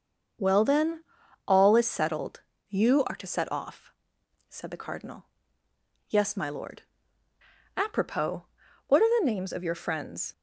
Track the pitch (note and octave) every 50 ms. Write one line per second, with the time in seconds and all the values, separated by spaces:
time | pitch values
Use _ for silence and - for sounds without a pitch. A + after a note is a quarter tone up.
0 | _ _ _ _ _ _ _ _ F#3+ F#3+ F#3+ G3+ A3 C4 C#4+ D4+ D#4 E4 E4 D#4+
1 | _ _ _ _ _ _ - _ _ - F#3+ F#3+ G3 G3+ G#3+ A#3+ A3+ - - -
2 | D3+ D#3+ D#3+ D3+ - - - - _ _ _ _ _ _ G3+ F#3+ G#3+ A#3+ C4 D4
3 | - - - - - F#3 - F3+ D#3+ - - C#3+ - - - - _ - _ _
4 | _ _ _ _ _ _ _ _ _ _ - - - E3+ F3 E3+ - - E3 -
5 | - A3 - F#3+ _ _ _ _ _ _ _ _ _ _ _ _ _ _ _ _
6 | _ _ - G#3 G3+ - - G3 D#3+ C#3+ D3 C#3+ - - - - _ _ _ _
7 | _ _ _ _ _ _ _ _ _ _ _ _ _ _ _ E4+ G4+ G#4+ - A#3+
8 | F3 - - F3+ D3+ D#3 - F3 _ _ _ _ _ _ _ _ _ _ C#4 D#4+
9 | A4 A4+ A#4 A#4+ F#4+ B3+ G#3+ F#3+ F#3 F#3 F3+ F3 F3+ E3 E3+ - - - D#3+ D#3
10 | A#2+ G2+ F2 - - - - _